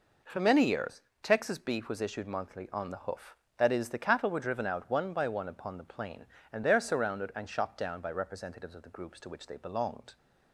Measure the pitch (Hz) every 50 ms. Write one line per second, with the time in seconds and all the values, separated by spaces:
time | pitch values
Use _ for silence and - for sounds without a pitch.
0 | _ _ _ _ _ - - 185 180 214 262 302 247 135 95 73 - - - -
1 | _ _ _ _ - - 214 220 - - - 104 - 131 120 110 107 - 110 101
2 | 107 98 - - 101 98 98 95 95 - - 95 92 - - 104 98 90 90 -
3 | - - - - - - - _ _ _ _ - 120 120 127 120 117 117 - 120
4 | - 196 226 247 - 208 175 160 127 127 127 120 110 98 92 90 - - 123 143
5 | 180 190 170 165 147 123 107 104 92 90 85 - - 104 92 87 82 - - -
6 | 110 92 - - - - - - - - - 110 110 151 202 233 226 - 160 131
7 | 117 104 98 98 98 - - 107 104 107 - - 104 - - - 104 90 85 90
8 | 90 85 82 90 95 - 98 92 - 90 85 87 92 82 87 87 - 87 - -
9 | 90 82 - - - 90 85 80 - - 71 71 - 90 95 113 120 98 - -
10 | - - - _ _ _ _ _ _ _